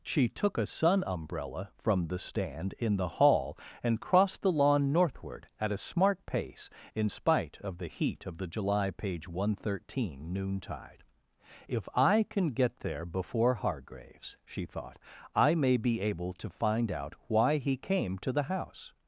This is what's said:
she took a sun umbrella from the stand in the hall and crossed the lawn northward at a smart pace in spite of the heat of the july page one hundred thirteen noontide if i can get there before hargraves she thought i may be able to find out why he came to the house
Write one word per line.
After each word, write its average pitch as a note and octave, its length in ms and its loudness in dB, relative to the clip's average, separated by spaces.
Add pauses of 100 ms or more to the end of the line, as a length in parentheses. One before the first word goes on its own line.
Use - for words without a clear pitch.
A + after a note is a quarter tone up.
she C3 240 4
took - 300 0
a A2 80 2
sun F3+ 400 2
umbrella D#2+ 720 -4
from F#2+ 280 2
the F2 140 -2
stand F2 600 -4
in G#2 180 2
the F2+ 220 -2
hall E2+ 380 4 (260)
and A#2 180 0
crossed F#3 400 4
the F#3+ 100 2
lawn C#3+ 400 4
northward C#3+ 560 -2 (120)
at G#2+ 120 0
a G2+ 60 0
smart F#3+ 480 0
pace - 440 -4 (260)
in G#2+ 120 2
spite G#2+ 560 0
of F2+ 180 -6
the F2 100 -4
heat - 360 -2
of E2 120 -6
the F2+ 100 -4
july G2 440 0
page F2+ 360 -4
one F#2 220 -2
hundred G#2 140 -2
thirteen F2+ 680 -4
noontide F#2+ 720 -6 (640)
if A#2+ 260 -4
i F3+ 300 4
can F#3+ 240 -2
get B2 300 0
there D#2+ 280 -4
before A2 500 0
hargraves - 920 -8
she F#2 200 -6
thought - 340 -10 (360)
i B2 180 6
may C3+ 220 4
be A#2 240 0
able F2+ 320 -2
to - 180 -8
find A2 440 0
out C#2+ 220 -6 (120)
why B2 300 2
he C3+ 180 0
came A#2+ 440 -2
to - 120 -2
the C#3 120 0
house C#3+ 500 -8 (160)